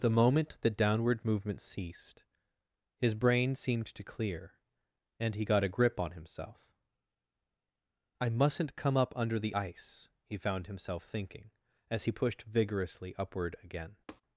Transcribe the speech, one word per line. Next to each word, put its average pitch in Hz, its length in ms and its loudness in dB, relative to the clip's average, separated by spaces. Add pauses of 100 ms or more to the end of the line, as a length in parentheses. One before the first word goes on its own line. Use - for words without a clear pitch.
The 120 80 2
moment 123 520 4
the 113 100 4
downward 113 520 2
movement 104 380 0
ceased, - 600 -12 (760)
his 117 160 2
brain 123 400 4
seemed 117 320 -2
to - 180 -14
clear 92 560 -6 (600)
and 113 160 -2
he 107 100 -2
got 101 180 4
a 98 60 0
grip 120 300 2
on 85 140 -2
himself. - 600 -14 (1500)
"I 123 100 0
mustn't 139 460 2
come 135 220 0
up 131 180 2
under 113 220 0
the 107 180 -2
ice," - 560 -6 (140)
he 107 140 -8
found 95 320 -2
himself 101 360 -6
thinking, 107 460 -10 (400)
as 113 140 -4
he 113 80 0
pushed 120 300 -2
vigorously 101 760 -2
upward 95 440 -4
again. 85 360 -10 (400)